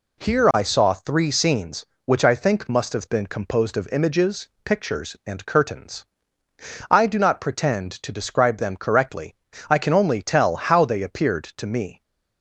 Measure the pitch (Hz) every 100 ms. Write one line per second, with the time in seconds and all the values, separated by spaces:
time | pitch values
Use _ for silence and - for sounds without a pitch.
0 | _ _ - 247 226 113 101 - 101 95
1 | - 156 160 127 170 123 82 - _ _
2 | - 127 131 120 196 208 - 120 - 113
3 | - 110 101 - 101 117 113 110 95 139
4 | 160 151 185 202 - _ - 208 - 78
5 | - - - 95 - 151 143 69 - -
6 | _ _ _ _ _ _ - - - 196
7 | 226 208 190 - 147 - 151 107 92 -
8 | - 104 - - 123 107 107 95 - 113
9 | 131 - - _ _ - - 151 - 170
10 | 190 113 - 156 104 82 - 170 139 104
11 | 95 - 143 85 - - 104 120 95 -
12 | _ _ _ _